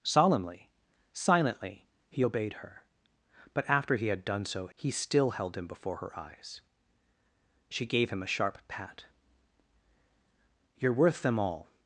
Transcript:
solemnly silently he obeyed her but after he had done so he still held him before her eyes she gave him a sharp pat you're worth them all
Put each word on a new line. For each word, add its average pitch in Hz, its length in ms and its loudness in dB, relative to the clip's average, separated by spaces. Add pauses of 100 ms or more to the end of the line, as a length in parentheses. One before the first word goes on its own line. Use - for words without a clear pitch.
solemnly 110 640 2 (440)
silently 123 760 2 (220)
he 127 160 2
obeyed 110 320 -2
her - 280 -16 (680)
but - 160 -2
after 143 280 2
he 110 100 -2
had 95 180 -2
done 101 200 -2
so 92 300 -8
he 139 160 -4
still 139 400 0
held 92 260 -6
him 87 100 -8
before 90 300 -6
her 92 220 -10
eyes - 420 -16 (1080)
she - 160 -6
gave 120 260 0
him 95 140 -6
a 92 40 -8
sharp - 400 -2
pat - 380 -12 (1700)
you're 127 160 0
worth 156 300 4
them 117 160 2
all 87 280 -2 (180)